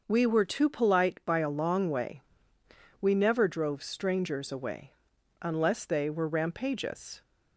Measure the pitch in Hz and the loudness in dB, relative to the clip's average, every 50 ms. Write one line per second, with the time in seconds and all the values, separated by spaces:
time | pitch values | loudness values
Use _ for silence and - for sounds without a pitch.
0 | _ - 208 240 247 233 220 226 202 - - - 294 294 - - 240 208 190 180 | _ 2 2 4 4 4 4 4 2 2 2 2 2 2 2 2 4 4 6 6
1 | 180 185 175 - _ - 165 165 156 147 147 147 156 170 180 190 196 170 143 127 | 4 2 0 -4 _ -2 0 0 0 0 -2 -2 0 0 0 0 0 0 0 -2
2 | 117 - - 135 _ _ _ _ _ _ _ _ _ _ - _ - _ _ _ | -2 -4 -8 -16 _ _ _ _ _ _ _ _ _ _ -20 _ -20 _ _ _
3 | - 196 202 196 202 214 233 247 220 180 - 160 156 147 147 143 - - - - | 0 2 2 4 2 2 4 2 2 0 2 -2 -2 -2 -4 -6 -10 -14 -10 -4
4 | - 190 185 185 185 - 147 135 139 - 139 131 131 113 78 - 139 - _ _ | -2 -2 0 0 -2 -2 -4 -6 -6 -8 -8 -6 -6 -6 -6 -8 -12 -20 _ _
5 | _ _ _ _ _ _ _ _ - 170 160 160 160 165 220 - - - 170 147 | _ _ _ _ _ _ _ _ -6 -4 -2 2 2 0 0 -2 -4 -2 -2 -2
6 | 143 151 151 165 160 156 156 160 160 170 170 - 247 269 269 - - - - - | 0 -2 -2 -2 -2 -2 0 0 -2 -2 -4 -4 -6 -4 -4 -4 -6 -8 -8 -10
7 | - - - - _ _ _ _ _ _ _ | -14 -18 -18 -18 _ _ _ _ _ _ _